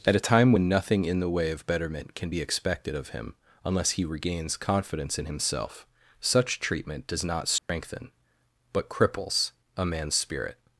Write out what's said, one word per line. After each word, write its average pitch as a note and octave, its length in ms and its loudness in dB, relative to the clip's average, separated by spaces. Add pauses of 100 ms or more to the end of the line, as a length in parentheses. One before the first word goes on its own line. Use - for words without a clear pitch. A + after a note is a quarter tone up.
At G2+ 100 6
a G2+ 40 6
time A#2+ 360 6
when F#2 160 6
nothing F#2+ 380 2
in F2+ 140 0
the F2 100 0
way E2+ 200 0
of D#2+ 160 -6
betterment D#2+ 480 -4
can F2 160 -6
be E2 140 -2
expected - 540 -2
of C#2+ 140 -6
him A1+ 260 -10 (280)
unless F2+ 280 0
he F#2 120 0
regains D#2+ 540 -4
confidence F#2+ 600 -2
in - 80 -4
himself, - 600 -6 (340)
such - 400 2
treatment - 480 -6
does E2+ 160 -4
not E2+ 240 -2
strengthen, - 640 -4 (640)
but - 160 -2
cripples, - 640 2 (260)
a F#2 80 0
man's D#2+ 300 -2
spirit. B1+ 420 -4 (220)